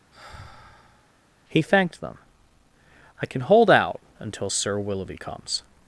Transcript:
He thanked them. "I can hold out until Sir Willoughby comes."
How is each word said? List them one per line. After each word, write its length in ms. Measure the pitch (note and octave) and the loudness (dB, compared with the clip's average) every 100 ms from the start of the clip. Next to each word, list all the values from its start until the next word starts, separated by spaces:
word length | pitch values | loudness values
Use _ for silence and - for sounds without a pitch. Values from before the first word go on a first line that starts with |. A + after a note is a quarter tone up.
| _ - - - - - - - _ _ _ _ _ _ _ | _ -20 -20 -18 -20 -20 -20 -20 _ _ _ _ _ _ _
He 140 | D#3 | -2
thanked 400 | D#3 G3 F3+ - | 2 2 2 -6
them. 180 | B1+ - _ _ _ _ _ _ _ _ - _ | -14 -14 _ _ _ _ _ _ _ _ -20 _
"I 40 | |
can 180 | - C3+ | -8 -6
hold 280 | B2+ G#3+ G#3 | 4 4 8
out 300 | C3 F2 - _ _ | 6 4 -6 _ _
until 320 | G#2+ - G2 | -14 -8 -6
Sir 300 | - G#2+ G2+ | -4 -2 -4
Willoughby 380 | G2+ G2 F2+ D2+ | -4 -6 -8 -12
comes." 460 | - - - - - _ | -12 -14 -8 -8 -10 _